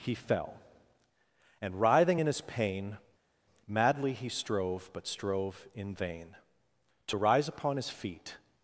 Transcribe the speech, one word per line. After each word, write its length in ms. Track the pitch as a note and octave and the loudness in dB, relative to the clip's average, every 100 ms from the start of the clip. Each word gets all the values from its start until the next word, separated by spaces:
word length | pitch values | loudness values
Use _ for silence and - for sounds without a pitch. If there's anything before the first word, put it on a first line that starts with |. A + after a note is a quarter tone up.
He 140 | - | -4
fell, 440 | A2+ - G2 - - - - _ _ _ _ _ _ _ _ | -6 0 0 0 -12 -20 -20 _ _ _ _ _ _ _ _
and 180 | G2+ F#2 | -8 2
writhing 420 | A2 C#3+ F3 E3+ | 6 6 6 4
in 80 | D#3 | 0
his 120 | C3+ | -2
pain, 600 | - - G#2 F#2+ G2 G#2 _ _ _ _ _ _ - | -6 0 0 0 -6 -10 _ _ _ _ _ _ -4
Madly 480 | G#2+ A#2+ C#3 C#3 | 4 4 4 -2
he 160 | A#2+ B2 | -2 -6
strove, 640 | - - G#2 F#2 F2+ - | -6 -2 0 0 -4 -6
but 140 | F2+ - | -10 -8
strove 580 | - G2+ G2 G2 F#2 - | -6 -2 0 -2 -6 -16
in 220 | A2 G2 F#2 | -10 -10 -4
vain, 400 | F2+ E2+ E2+ - _ _ _ _ _ _ - | -4 -4 -12 -20 _ _ _ _ _ _ -4
To 100 | |
rise 340 | G#2 G#2 B2+ D3 | 2 6 6 2
upon 300 | - D3 C#3 | -2 -2 -2
his 140 | A#2+ | -6
feet. 460 | - G#2 E2 - - _ _ | -8 -8 -8 -16 -18 _ _